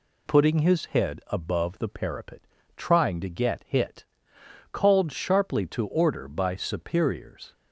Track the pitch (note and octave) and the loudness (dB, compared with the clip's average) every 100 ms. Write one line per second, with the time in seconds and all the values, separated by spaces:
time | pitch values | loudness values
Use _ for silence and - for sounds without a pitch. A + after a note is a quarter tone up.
0 | _ _ - D3 D3+ D#3+ D#3+ F3+ - B2+ | _ _ 2 4 4 4 2 2 0 0
1 | F2 D2+ - F#2 D#2+ F2 F2 - A2 - | 0 -4 -6 -6 -2 0 -2 -4 -8 -4
2 | F2 D#2 - - _ _ _ - - E3+ | -6 -6 -10 -18 _ _ _ -16 2 2
3 | B2+ F2 F#2 E2+ A#2+ F2 _ C3+ - - | 4 -2 -4 -2 -2 -2 _ 0 0 -6
4 | _ _ _ _ - - _ - G3+ G3 | _ _ _ _ -20 -20 _ 0 4 4
5 | E3+ - - G3 F#3+ B2 F2+ - G#2 D#3+ | 2 -6 0 0 2 -2 -2 -4 -2 0
6 | E3+ C2+ C#2 D2+ F#2 F#2+ - G2 - E3 | 0 -2 -8 -2 -2 -2 -6 -8 -2 0
7 | D#3 D#2 A1+ - - _ _ | 0 -2 -10 -20 -20 _ _